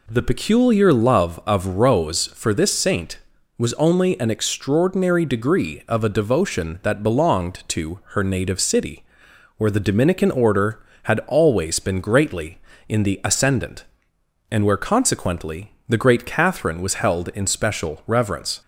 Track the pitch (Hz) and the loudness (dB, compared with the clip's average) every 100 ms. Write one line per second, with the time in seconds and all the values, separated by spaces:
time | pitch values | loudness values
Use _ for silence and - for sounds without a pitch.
0 | - 117 117 120 - 226 247 208 196 127 | -2 -2 0 -2 2 2 4 4 4 6
1 | 117 113 87 82 - 101 92 92 127 104 | 4 4 2 -4 -2 -2 0 2 4 2
2 | 78 82 - - 117 104 196 - 185 123 | 0 -4 -6 -4 -2 0 0 0 -2 -2
3 | 80 - _ _ _ - 120 120 156 180 | -6 -16 _ _ _ -4 -4 2 2 4
4 | 185 - 113 104 - - - 151 185 185 | 0 0 -2 -2 -6 -6 0 2 2 0
5 | 185 175 156 120 123 185 85 76 - 117 | 0 0 0 -2 0 0 -2 -8 -4 -2
6 | 110 107 104 135 202 - 82 92 104 101 | 0 -2 0 0 0 -4 -6 -6 -6 -2
7 | 107 120 165 101 87 - - - 80 90 | 0 2 2 0 -2 -8 -8 -6 -6 -10
8 | - 104 95 92 92 92 - 240 78 76 | -6 -4 -2 -2 -2 -2 0 -2 -2 -14
9 | _ _ - - _ _ 107 104 104 101 | _ _ -20 -20 _ _ 0 2 2 4
10 | 147 185 196 131 117 98 104 113 - _ | 2 4 0 2 2 2 0 -4 -20 _
11 | - 110 - 135 165 104 80 - - 95 | -2 -2 2 4 4 4 -2 -4 -2 -4
12 | 101 123 156 87 80 - - - - 107 | 2 2 2 -4 -10 -14 -20 -20 -4 -2
13 | 101 95 101 - 135 127 - - - _ | 0 -2 -2 0 0 0 -4 -12 -20 _
14 | _ _ _ _ _ 110 104 98 - 226 | _ _ _ _ _ 0 0 0 0 0
15 | 254 139 98 87 80 80 107 _ - 113 | 0 -2 -4 -6 -8 -10 -14 _ -4 2
16 | 131 120 - - 175 180 87 82 95 - | 4 2 0 0 0 0 -6 -4 -6 -2
17 | 107 87 87 104 98 - 110 - 82 73 | -2 -2 -6 -6 -4 -2 -4 -4 -8 -8
18 | - 113 110 76 - - | -2 -2 -2 -6 -8 -10